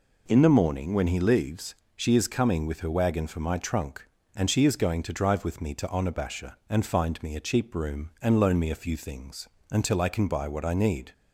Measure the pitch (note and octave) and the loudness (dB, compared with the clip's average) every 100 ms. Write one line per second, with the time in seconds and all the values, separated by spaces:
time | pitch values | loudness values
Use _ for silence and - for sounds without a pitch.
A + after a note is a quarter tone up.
0 | _ _ - A2+ D#3+ C3 E2 C2+ D2+ G2+ | _ _ 4 6 8 8 4 0 -2 0
1 | F2 F2 F#2 A#2+ C#2 E2 - - _ - | 2 2 4 2 0 -10 -14 -16 _ -6
2 | - A#2+ - - B2 E2 D#2 D#2 E2 E2+ | 2 2 2 0 0 0 -2 -4 -4 0
3 | F2+ D#2+ D#2 - D#2 F2+ - A2+ C#2+ - | 0 0 -6 -6 -4 -4 -2 -4 -4 -12
4 | - _ _ - F#2 - C#3+ - F#2+ E2 | -20 _ _ -4 0 2 2 2 0 0
5 | D#2+ E2+ G2 G2+ F2 - D#2 D2 - F#2 | -4 -2 0 0 -2 -6 -8 -6 -4 -2
6 | F#2 D#2+ C#2 - - - _ G#2+ G#2 F#2 | -2 -4 -8 -10 -14 -20 _ -2 0 0
7 | E2 D#2+ D#2+ D2+ - B2 A2+ E2+ D2+ C#2+ | 0 -4 -8 -8 -2 -2 -2 -6 -4 -6
8 | D#2 _ A#2 A2+ G2+ F2 D#2+ D#2 F2 D#2 | -10 _ 2 4 4 4 0 -4 -6 -6
9 | - C2 C2 - - _ _ G#2+ - F#2+ | -8 -14 -14 -16 -18 _ _ -4 0 0
10 | F2+ - G2 D2 D2 D2+ D#2+ F2+ G#2+ D2 | 0 0 -2 -2 -4 -4 -2 2 0 -2
11 | B1 _ _ | -10 _ _